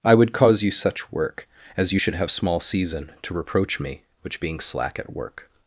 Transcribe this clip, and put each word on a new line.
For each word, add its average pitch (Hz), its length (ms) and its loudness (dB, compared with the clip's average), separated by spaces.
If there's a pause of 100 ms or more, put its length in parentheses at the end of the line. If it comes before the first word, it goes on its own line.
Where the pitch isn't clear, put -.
I 113 120 8
would 117 180 4
cause 110 300 4
you 101 80 2
such - 400 -2
work - 360 -6 (300)
as 90 160 0
you 98 60 2
should - 180 0
have 87 160 -2
small 85 300 0
season 80 520 -2 (100)
to - 120 -10
reproach 87 460 -2
me 69 220 -8 (200)
which - 180 -10
being 80 200 -6
slack - 380 -2
at - 140 -12
work. - 360 -12 (180)